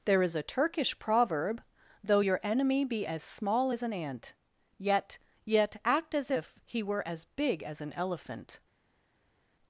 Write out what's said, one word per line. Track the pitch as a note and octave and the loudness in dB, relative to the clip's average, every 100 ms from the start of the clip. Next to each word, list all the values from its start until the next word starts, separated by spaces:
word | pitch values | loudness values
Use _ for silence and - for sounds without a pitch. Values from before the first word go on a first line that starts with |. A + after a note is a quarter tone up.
There | - F#3+ | 4 4
is | F3+ | 4
a | D#3+ | 0
Turkish | - - E4 E4 C4 - | -2 0 0 0 -2 -4
proverb, | - A3+ A3+ D3+ E3+ A#3 _ _ _ - | 2 2 4 2 0 -4 _ _ _ -12
"Though | G3 G3+ | 2 4
your | G3 F#3 | 4 2
enemy | G3+ A#3 C4+ C4+ | 2 2 2 2
be | C4+ A3+ | 0 -2
as | F3+ E3 | -2 -4
small | - - G3+ A#3 C4 | -8 -6 0 0 0
as | A#3+ | -2
an | A#3 | -4
ant, | G3 D3+ B2 - - _ _ _ _ | -4 -4 -6 -12 -20 _ _ _ _
yet | G3 G3 - - _ _ - | 0 0 0 -20 _ _ 2
yet | G#3+ G#3 - A#3 | 2 2 0 0
act | D4 E4 | 0 0
as | D4 C4 | -4 0
if | C4 - - _ | -4 -4 -20 _
he | A#3 | -4
were | G3 G3+ - | -2 -2 -2
as | E3 | -8
big | - - D4 E3 | -8 -2 0 0
as | - D3+ | -4 -8
an | D3 | -8
elephant." | - F#3 E3+ - A2+ - - _ _ _ _ _ _ _ _ _ _ | -4 -2 -4 -6 -12 -12 -20 _ _ _ _ _ _ _ _ _ _